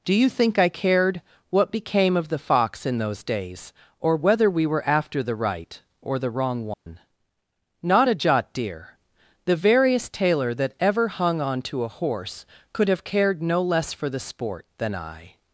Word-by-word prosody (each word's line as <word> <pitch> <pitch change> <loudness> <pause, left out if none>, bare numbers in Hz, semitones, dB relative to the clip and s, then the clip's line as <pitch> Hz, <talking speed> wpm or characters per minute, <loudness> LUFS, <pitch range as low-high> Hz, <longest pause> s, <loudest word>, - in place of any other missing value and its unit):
Do 185 - +2
you 255 +5 +5
think 230 -3 +1
I 185 -2 +7
cared 185 +1 +2 0.3
what 200 +2 +3
became 195 -4 +1
of 165 -3 -2
the 160 - -3
fox 115 0 +1
in 125 -2 -1
those 105 -2 -4
days, 90 -5 -6 0.3
or 160 0 +2
whether 205 +7 +4
we 165 -4 0
were 155 0 -1
after 150 -1 +1
the 120 -2 -4
right 100 -7 -5 0.2
or 135 - -3
the 130 -1 -3
wrong 125 -2 -3
one? 90 -5 -12 0.8
Not 195 +9 +5
a 235 - +3
jot, 135 -8 +1
dear. 100 -10 -8 0.5
The 180 -1 +2
veriest 250 +6 +4
tailor 155 -11 +1
that 135 +1 -3
ever 210 +5 +2
hung 170 -5 -1
on 135 -2 -2
to 130 -4 -4
a 115 -4 -8
horse - - -6 0.3
could 210 -2 +1
have 190 -2 +1
cared 195 -4 +1
no 170 +2 +1
less 165 -3 0
for 145 - -5
the 135 -1 -5
sport 105 -9 -8
than 110 -3 -4
I. 80 +1 -12
160 Hz, 185 wpm, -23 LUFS, 120-190 Hz, 0.8 s, I